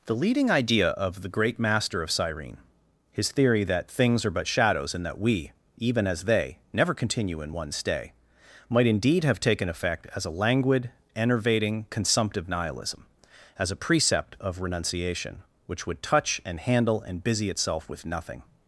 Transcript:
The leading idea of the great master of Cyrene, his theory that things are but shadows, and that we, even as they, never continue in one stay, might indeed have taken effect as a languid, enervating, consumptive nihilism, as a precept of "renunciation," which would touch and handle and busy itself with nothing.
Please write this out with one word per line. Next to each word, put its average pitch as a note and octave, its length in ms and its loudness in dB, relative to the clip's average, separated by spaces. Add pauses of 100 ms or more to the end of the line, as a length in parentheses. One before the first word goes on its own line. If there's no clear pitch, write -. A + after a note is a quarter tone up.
The A2+ 80 0
leading B3 340 2
idea A#2 400 4
of F#2 320 -2
the F#2+ 80 -8
great A2+ 300 0
master G#2+ 420 0
of D#2+ 80 -6
Cyrene, D2+ 480 -4 (540)
his - 200 -4
theory A#2+ 340 4
that F2+ 260 -2
things A#2+ 340 2
are G#2+ 60 2
but E2 160 -4
shadows, F#2 480 2
and F2+ 100 -6
that D#2 140 -6
we, G2+ 320 0 (260)
even A#2 300 0
as F2 160 -2
they, F#2 340 0 (160)
never D#3 220 0
continue G2+ 440 -2
in D2+ 140 -10
one D#2+ 220 -6
stay, C#2+ 400 -4 (560)
might A#2+ 160 4
indeed B2 400 4
have A#2+ 160 2
taken G#2+ 260 2
effect E2+ 480 -4
as F#2+ 80 -6
a F#2 60 -4
languid, B2 600 2 (280)
enervating, A2 720 2
consumptive G#2 580 0
nihilism, E2 600 -6 (500)
as G2 140 0
a F#2+ 100 -6
precept - 580 0
of F2+ 220 -4
"renunciation," F2 800 -4 (240)
which - 200 -8
would E2+ 160 -6
touch - 440 2
and E2+ 160 -6
handle A#2 400 2
and F2+ 200 -8
busy G#2+ 280 0
itself E2 400 -4
with - 180 -10
nothing. D#2 360 -8 (240)